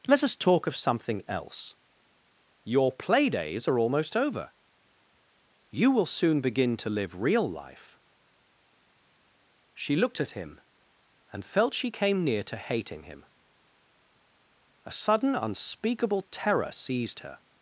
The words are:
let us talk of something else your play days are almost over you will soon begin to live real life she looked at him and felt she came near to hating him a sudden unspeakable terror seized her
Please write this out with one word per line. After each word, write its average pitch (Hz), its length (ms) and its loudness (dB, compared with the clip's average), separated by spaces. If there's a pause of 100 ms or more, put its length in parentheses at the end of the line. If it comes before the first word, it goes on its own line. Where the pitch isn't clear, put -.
let 269 160 6
us 269 120 0
talk 180 300 4
of 151 100 -2
something 113 520 -2
else - 480 -8 (880)
your 131 280 2
play 254 380 2
days 90 380 -2
are 135 100 4
almost 131 380 0
over 220 360 -2 (1200)
you 190 200 4
will 233 140 4
soon 156 360 2
begin 123 360 2
to - 120 -6
live 98 320 -2
real 170 280 2
life 71 500 -12 (1800)
she - 220 -2
looked 214 240 0
at - 160 -6
him 76 240 -12 (720)
and 101 120 -10
felt 233 280 2
she - 180 -4
came 202 340 0
near 110 200 2
to - 140 -8
hating 117 460 -4
him 73 220 -18 (1600)
a - 60 -12
sudden 220 440 2
unspeakable 196 840 -2 (100)
terror 165 400 0
seized - 480 -4
her 69 200 -14 (220)